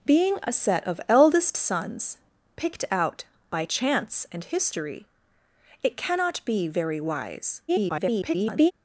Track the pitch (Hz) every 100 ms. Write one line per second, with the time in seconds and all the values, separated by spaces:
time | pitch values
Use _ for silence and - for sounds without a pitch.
0 | - 302 370 392 - 240 - 180 - 170
1 | - 240 311 339 339 - - 180 - 95
2 | - - _ _ _ - 330 - - 190
3 | 165 - - _ _ 165 160 - 254 262
4 | 220 - - 175 - 359 - 180 151 -
5 | - _ _ _ _ _ _ - - -
6 | - 359 359 - - 220 165 170 160 156
7 | 156 147 107 73 - - - 349 196 151
8 | 208 220 - 185 214 190 320 _